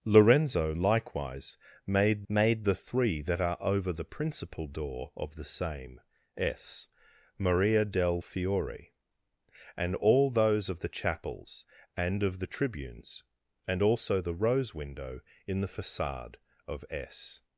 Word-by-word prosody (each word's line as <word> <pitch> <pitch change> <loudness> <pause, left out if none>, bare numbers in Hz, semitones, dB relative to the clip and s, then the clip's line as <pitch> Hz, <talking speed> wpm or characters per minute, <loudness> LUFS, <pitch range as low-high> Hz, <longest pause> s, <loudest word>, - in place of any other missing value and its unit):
Lorenzo 110 - +7
likewise 85 - -1 0.3
made 100 +1 +3
made 110 +1 +3
the 100 -1 +4
three 115 -7 0
that 85 +4 -2
are 85 0 0
over 95 -2 0
the 80 -1 -7
principal 95 - -3
door 70 -3 -7
of 75 +2 -7
the 75 - -10
same 65 -7 -2 0.4
S. - - -2 0.5
Maria 100 +4 +4
del 90 -4 0
Fiore, 95 +2 -3 0.8
and 90 +2 -1
all 135 +6 +5
those 110 -4 +3
of 90 -2 -5
the - - -3
chapels - - -5 0.3
and 90 +4 -1
of 95 -2 0
the 95 - -4
tribunes, 70 - -6 0.4
and 95 +1 0
also 105 -2 +3
the 85 -1 -4
rose 115 +4 +1
window 70 -4 -9 0.3
in 95 0 -2
the 100 - -1
façade 70 -7 -3 0.3
of - - -7
S. - - -5
95 Hz, 135 wpm, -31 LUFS, 80-105 Hz, 0.8 s, Lorenzo